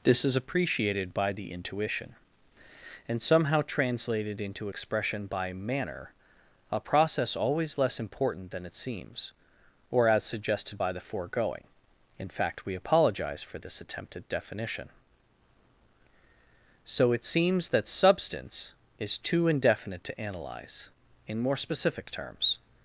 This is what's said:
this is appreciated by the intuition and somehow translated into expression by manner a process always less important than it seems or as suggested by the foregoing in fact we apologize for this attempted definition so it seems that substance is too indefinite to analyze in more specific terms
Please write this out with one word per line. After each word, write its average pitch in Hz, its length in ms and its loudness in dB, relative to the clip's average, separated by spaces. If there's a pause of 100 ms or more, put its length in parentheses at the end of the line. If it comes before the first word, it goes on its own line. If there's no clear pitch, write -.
this 127 220 6
is 131 100 2
appreciated 101 760 0
by 101 180 0
the 101 200 -8
intuition 95 600 -6 (920)
and 117 140 -2
somehow 156 400 4
translated 113 800 -2
into 101 280 -6
expression 104 600 -4
by 92 260 -4
manner 95 580 -6 (600)
a 107 80 -2
process 147 560 2
always 147 420 0
less 131 220 2
important 98 520 -2
than 90 140 -8
it 87 120 -4
seems 98 560 -4 (580)
or 123 160 6
as 110 160 6
suggested 104 560 -2
by 92 160 -2
the 90 80 -6
foregoing 90 640 -4 (580)
in 92 80 -6
fact - 380 -4
we 98 80 -4
apologize 95 680 0
for - 160 -12
this - 220 -4
attempted - 480 -12
definition 95 640 -6 (1900)
so 123 300 4
it 117 100 -2
seems 175 460 2
that 110 180 2
substance - 840 2 (260)
is 104 160 0
too 170 320 0
indefinite 120 560 2
to - 160 -6
analyze 78 680 -8 (360)
in 113 140 -2
more 131 160 2
specific - 540 0
terms - 480 0 (260)